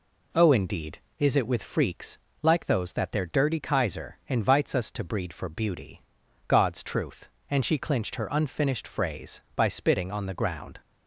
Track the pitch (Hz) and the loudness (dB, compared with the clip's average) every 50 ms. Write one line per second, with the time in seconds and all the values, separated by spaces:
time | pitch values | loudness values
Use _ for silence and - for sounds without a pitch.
0 | _ _ _ _ _ _ _ 156 175 160 135 107 92 87 104 87 78 78 - - | _ _ _ _ _ _ _ 6 6 6 6 4 2 0 -2 -4 -4 -8 -10 -12
1 | _ _ _ _ 147 143 120 143 113 110 131 110 - - - 165 135 98 87 _ | _ _ _ _ 0 2 4 2 2 2 -2 -2 -2 -2 0 2 2 2 0 _
2 | - - - _ _ _ _ _ - 160 165 170 - - 123 95 90 92 - - | -8 -8 -8 _ _ _ _ _ 2 2 2 2 2 0 0 0 0 -2 -2 -4
3 | 98 - - 107 92 87 - 139 139 151 160 156 - - 151 135 127 104 92 92 | -4 0 0 -2 -2 0 0 0 2 2 0 -4 -4 0 0 2 2 0 -2 -6
4 | 71 - - _ _ - 139 120 104 123 135 147 143 - - 131 117 - _ - | -8 -10 -14 _ _ -2 -2 0 4 4 4 4 2 0 -2 -2 -2 -2 _ -6
5 | 101 85 113 101 90 85 - - - 85 80 - 110 104 90 76 71 76 76 - | -4 -2 -2 -2 -2 -4 -6 -6 -8 -6 -4 -2 -2 -2 -2 -4 -8 -14 -16 -20
6 | _ _ _ _ _ _ _ _ _ _ 139 117 98 90 - - - - - 120 | _ _ _ _ _ _ _ _ _ _ 4 4 4 4 0 -4 -8 -2 -2 -2
7 | 85 71 - - - - _ _ _ _ 143 135 131 - 160 139 - - 147 120 | -4 -4 -10 -18 -20 -20 _ _ _ _ -2 0 2 0 0 -2 0 -2 -2 0
8 | 104 - - - 110 - 139 151 156 139 - - 147 139 131 - - - - - | 0 -2 -4 -4 -4 -2 0 -2 -2 -2 -2 -2 0 0 0 -2 -6 -6 -4 -2
9 | 95 80 76 80 - - - - _ _ _ - 113 104 - - _ 165 139 107 | -2 -2 -4 -8 -8 -8 -8 -8 _ _ _ 0 0 0 0 0 _ 2 2 2
10 | 90 92 101 104 98 95 92 - 113 92 82 78 - - 76 - _ _ _ _ | 0 -4 -4 -4 -4 -4 -4 -2 -2 -2 -2 -4 -10 -12 -14 -18 _ _ _ _
11 | _ | _